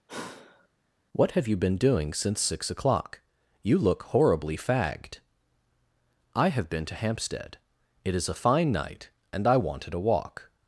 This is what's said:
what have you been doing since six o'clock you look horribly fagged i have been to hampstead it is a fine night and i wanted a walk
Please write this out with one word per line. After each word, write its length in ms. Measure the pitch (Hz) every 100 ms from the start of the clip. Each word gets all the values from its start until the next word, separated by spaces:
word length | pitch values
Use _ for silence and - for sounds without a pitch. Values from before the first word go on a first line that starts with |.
| _ - - - - _ _ _ _ _ _
what 180 | - 160
have 140 | 180 120
you 120 | 101
been 180 | 92 95
doing 380 | 131 107 76
since 260 | 76 101 104
six 300 | - 82 -
o'clock 500 | 90 135 104 - - _ _ _ _
you 160 | 98 180
look 260 | 101 82
horribly 520 | - 120 147 82 76 78
fagged 640 | - 127 82 - - - _ _ _ _ _ _ _ _ _ _ _
i 140 | - 180
have 220 | 127 85
been 160 | 82 82
to 80 |
hampstead 640 | 98 110 113 - 67 - - _ _ _ _
it 100 | -
is 140 | 90 -
a 60 |
fine 360 | 92 120 143 165
night 380 | 92 - - - _ _
and 140 | 95 104
i 100 | 131
wanted 380 | 82 73 -
a 40 | 87
walk 520 | 104 95 - - - _